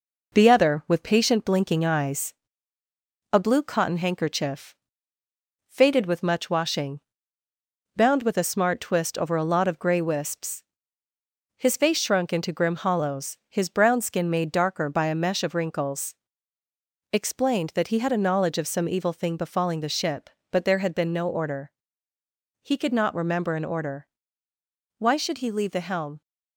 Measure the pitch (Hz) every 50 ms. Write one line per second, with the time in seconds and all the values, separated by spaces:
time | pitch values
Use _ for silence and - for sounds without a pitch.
0 | _ _ _ _ _ _ _ 208 214 226 247 233 180 151 147 151 _ - 170 160
1 | _ - 214 226 226 - 247 214 - - 190 185 190 - 170 160 165 165 160 151
2 | 143 139 139 - - - _ _ _ _ _ _ _ _ _ _ _ _ _ _
3 | _ _ _ _ _ _ - 202 185 214 247 294 294 - - 226 190 - 170 170
4 | 180 180 180 - 165 156 - - 151 139 139 - - - _ _ _ _ _ _
5 | _ _ _ _ _ _ _ _ _ _ _ _ _ _ _ - 254 285 269 254
6 | 202 175 175 - - 175 170 170 - - 175 160 165 - - 156 143 139 139 147
7 | _ _ _ _ _ _ _ _ _ _ _ _ _ _ _ _ _ _ _ -
8 | 220 254 285 277 233 226 - 180 170 - - 196 185 180 175 - - - 185 170
9 | 165 - - - 165 156 165 160 156 160 170 175 185 185 165 _ - 180 180 175
10 | 165 165 156 143 143 - - _ - - - - _ _ _ _ _ _ _ _
11 | _ _ _ _ _ _ _ _ _ _ _ _ - 254 - - 285 311 330 -
12 | - - 208 185 175 - - 170 - - 156 - 175 165 170 165 - 190 180 175
13 | 151 143 139 135 - - - _ _ _ - 202 190 175 _ 202 208 233 247 247
14 | 226 - - 185 175 170 165 165 165 160 - 175 175 190 _ - 160 143 147 165
15 | 156 156 156 160 165 180 175 - - 165 170 170 165 160 - 160 143 139 139 -
16 | - - - _ _ _ _ _ _ _ _ _ _ _ _ _ _ _ _ _
17 | _ _ - 208 - - - - 254 262 254 196 160 160 _ - 165 - 220 226
18 | 233 269 262 214 196 185 185 196 190 170 160 175 156 - - 180 170 165 175 185
19 | 170 175 165 _ - 170 165 160 175 - - 185 180 175 165 160 151 147 - -
20 | - 165 147 - _ - _ _ _ _ - 185 175 190 190 190 196 185 160 -
21 | 170 165 170 170 170 175 160 165 160 147 143 139 147 - _ _ _ _ _ _
22 | _ _ _ _ _ _ _ _ _ _ _ _ _ - 285 - - 285 254 233
23 | 214 - - 170 170 170 170 175 170 170 160 160 160 156 165 160 156 147 139 147
24 | - _ _ _ _ _ _ _ _ _ _ _ _ _ _ _ _ _ _ _
25 | 220 226 269 302 - - 311 247 254 233 208 214 208 190 - 180 170 180 196 170
26 | 156 147 151 151 _ _ _ _ _ _ _